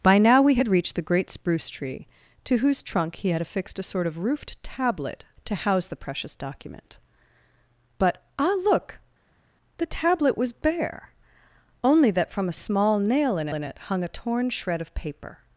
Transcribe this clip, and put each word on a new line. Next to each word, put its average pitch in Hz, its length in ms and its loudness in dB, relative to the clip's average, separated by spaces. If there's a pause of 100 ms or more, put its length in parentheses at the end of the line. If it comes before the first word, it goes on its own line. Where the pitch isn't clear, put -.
By 190 140 6
now 226 240 6
we 277 140 4
had 247 120 0
reached 185 280 2
the 165 80 -4
great 180 260 0
spruce - 400 -2
tree - 380 -10 (360)
to 254 140 2
whose 269 240 2
trunk 165 360 -2
he 196 120 -2
had 165 120 0
affixed - 360 -6
a 190 60 -6
sort 175 240 -2
of 156 100 -6
roofed 233 460 -6
tablet 196 640 -4 (200)
to 208 120 -4
house 190 300 0
the - 100 -10
precious - 400 -10
document. - 600 -12 (1000)
But, 180 200 2 (200)
ah 359 240 2
look! - 360 0 (760)
the 339 100 -4
tablet 320 500 2
was 240 160 -2
bare! - 580 -4 (720)
only 277 280 6
that 175 200 0
from 190 160 -2
a 170 60 -2
small 208 460 2
nail 240 380 2
in 151 140 -2
in 147 120 -4
it - 240 -10
hung 185 160 -2
a 170 40 -4
torn 240 420 -4
shred 170 300 -4
of 165 140 -10
paper. - 460 -8 (160)